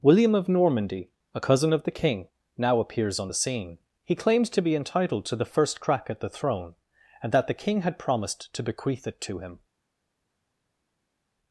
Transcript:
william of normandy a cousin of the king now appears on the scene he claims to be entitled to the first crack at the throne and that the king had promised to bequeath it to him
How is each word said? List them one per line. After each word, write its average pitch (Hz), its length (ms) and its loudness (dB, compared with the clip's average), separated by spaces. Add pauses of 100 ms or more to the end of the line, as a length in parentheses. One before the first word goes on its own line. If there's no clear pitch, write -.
william 214 300 8
of 185 160 0
normandy 123 640 2 (240)
a - 40 -4
cousin 143 360 2
of 151 100 -2
the - 80 -4
king 120 360 -2 (280)
now 120 240 2
appears 104 400 -2
on 92 100 -6
the 90 60 -10
scene 101 460 -6 (260)
he 175 100 0
claims 226 360 2
to 202 100 0
be 165 140 0
entitled 147 500 -2
to - 100 -4
the 117 100 -2
first - 360 -2
crack - 300 -2
at 110 100 -8
the 104 80 -6
throne 90 460 -4 (480)
and 117 100 -4
that 135 140 2
the 123 80 -4
king 208 260 -2
had 170 160 -4
promised - 580 -4
to - 60 -8
bequeath 123 460 -6
it - 140 -10
to 95 180 -8
him 90 200 -14 (1900)